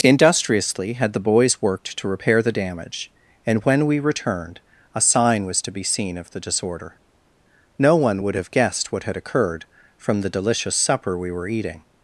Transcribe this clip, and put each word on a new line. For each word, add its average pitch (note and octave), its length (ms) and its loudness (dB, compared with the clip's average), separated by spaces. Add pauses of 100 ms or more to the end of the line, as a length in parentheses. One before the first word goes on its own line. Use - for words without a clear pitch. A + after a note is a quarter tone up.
Industriously B2+ 880 4
had A#2 200 -2
the A2 60 -2
boys A2 420 4
worked F#2+ 360 -4
to - 100 -8
repair A2 340 2
the A2+ 100 0
damage, F#2 640 -8 (320)
and A2+ 180 0
when C#3 220 4
we D3 140 0
returned F#2+ 600 -4 (360)
a A2 60 -2
sign A#2 440 4
was F#2 160 -4
to - 100 -10
be G2 120 -8
seen F#2 340 -4
of F2 140 -12
the G2 80 -10
disorder. F2 600 -6 (760)
No D3 180 6
one A2 280 2
would G2+ 120 -2
have F#2+ 160 -4
guessed - 420 0
what G2 120 -4
had G2+ 120 -4
occurred F#2 500 -2 (320)
from G#2 240 -2
the G2 80 -4
delicious G2 460 -2
supper G#2 420 -2
we F2+ 120 -6
were F2 180 -6
eating. G2 360 -6 (200)